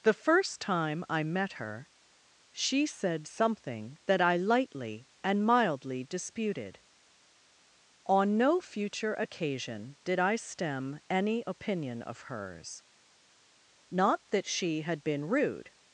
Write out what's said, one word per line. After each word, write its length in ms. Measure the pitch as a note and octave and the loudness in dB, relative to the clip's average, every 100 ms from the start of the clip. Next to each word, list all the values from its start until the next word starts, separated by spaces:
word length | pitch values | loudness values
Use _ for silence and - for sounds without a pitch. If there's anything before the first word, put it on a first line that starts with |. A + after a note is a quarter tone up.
The 100 | A3 | 4
first 460 | G3+ - E4+ F#4+ - | 4 4 4 4 -6
time 460 | - F3 D#3 D3+ - | 0 0 0 -2 -2
I 140 | D#3+ | -2
met 300 | D#3 F3+ G3 | 0 -2 -2
her, 340 | - G#2+ G#2+ C#3+ _ _ _ _ _ _ | -4 -8 -8 -14 _ _ _ _ _ _
she 340 | - - C4+ | -6 0 2
said 420 | D4 - F#3+ D#3+ D#3 | 0 0 -2 -2 -6
something 720 | - A3+ A3 - A2+ A2 D3 - | 0 0 0 -6 -8 -10 -8 0
that 120 | F#3+ | 4
I 160 | F3 | 4
lightly 720 | F3 F#3+ A#3+ C4 C#3 A#2 G#2+ B2+ _ | 4 4 2 2 -6 -8 -8 -14 _
and 220 | F#3 G3+ | 0 2
mildly 580 | G#3+ A#3+ G#3 C#3 C3+ C3 | 4 6 4 0 -4 -6
disputed. 760 | B2+ F3+ - - G#3+ D#3 G2+ - _ _ _ _ _ _ _ _ _ _ _ _ - | -4 -6 -6 -4 -4 -4 -8 -14 _ _ _ _ _ _ _ _ _ _ _ _ 2
On 280 | G3 G3+ | 4 4
no 240 | G#3+ C4 F4+ | 4 4 2
future 540 | - G#3+ G3+ - A3 | -2 -6 -6 -4 -4
occasion 840 | - A3+ - D#3 C3 - A2 A2+ C#3+ | -4 -6 -4 -4 -4 -6 -8 -10 -10
did 140 | - F#3 | -2 2
I 180 | F#3 A3+ | 2 0
stem 640 | - - E3 C3+ C3+ D3+ _ | -6 -4 -4 -2 -6 -8 _
any 340 | F#3 G3+ A3+ A3+ | 0 0 -2 -4
opinion 560 | F#3 - F#3 C3+ A#2 | -8 -4 -4 -4 -6
of 200 | - A#2 | -8 -12
hers. 600 | - A#2+ G2 E2 D#2 - _ _ _ _ _ _ _ _ _ _ _ | -10 -8 -8 -12 -14 -16 _ _ _ _ _ _ _ _ _ _ _
Not 340 | F3+ G3+ D#4 _ | 2 4 2 _
that 160 | G3+ - | -2 0
she 360 | - F3+ D#3 | -2 0 -2
had 220 | D#3 D#3 | -2 -2
been 220 | D#3 C#3+ D3 | -2 -2 0
rude. 460 | C4+ G3 E2 - _ _ | 0 0 -2 -12 _ _